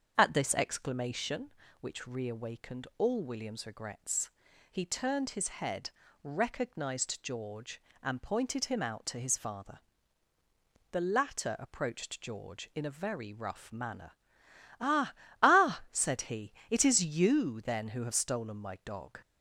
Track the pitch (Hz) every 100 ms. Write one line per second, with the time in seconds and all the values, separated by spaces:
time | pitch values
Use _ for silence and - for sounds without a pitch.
0 | _ - 214 147 135 - - - - 127
1 | 123 123 - 156 285 - - _ - -
2 | 127 127 123 113 117 117 - 127 123 _
3 | 233 247 135 117 110 110 113 104 110 -
4 | - - - _ _ - _ - 180 -
5 | 254 277 262 - - - 139 98 - _
6 | - _ 143 151 240 - 240 - 139 131
7 | - - 131 120 104 107 120 - _ -
8 | 131 131 - 214 262 269 - 247 123 110
9 | - 123 127 - 113 101 - - _ _
10 | _ _ _ _ _ _ _ _ _ 180
11 | 175 220 277 - - 110 117 - 131 -
12 | - - - 104 95 92 - - 147 143
13 | 202 185 107 107 107 - - 113 120 95
14 | - _ _ _ - - - - 254 302
15 | 247 - - - 254 370 339 - - -
16 | - 127 - 113 104 - - 226 277 240
17 | 165 151 185 294 180 110 123 113 107 123
18 | 120 - - 123 110 104 101 95 - 98
19 | 71 - - _